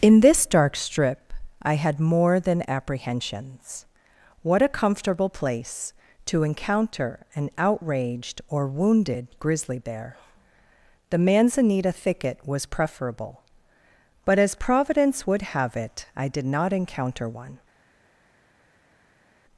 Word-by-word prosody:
In 220 +1 +10
this 290 +6 +8
dark 150 -6 +4
strip 140 -4 -1 0.3
I 150 +1 +1
had 150 -1 -1
more 170 +3 +4
than 175 -2 -1
apprehensions. 130 -2 -6 0.6
What 180 +8 +3
a 280 - +5
comfortable 200 -5 0
place 125 -8 -6 0.3
to 165 - 0
encounter 155 - -2
an 145 -2 -4
outraged 145 -10 -2
or 145 -2 -1
wounded 150 - +1
grizzly 155 -5 -2
bear! 115 +1 -11 0.9
The 175 - +2
manzanita 200 0 +4
thicket 165 -8 -4
was 140 0 -4
preferable. 135 -8 -6 0.8
But 195 +1 +5
as 200 -1 +4
Providence 275 0 +2
would 200 +1 +1
have 130 - -3
it 115 -1 -8
I 135 +2 -4
did 140 0 -5
not 155 +8 0
encounter 130 -10 -4
one. 120 +2 -14
155 Hz, 115 wpm, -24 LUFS, 130-195 Hz, 0.9 s, In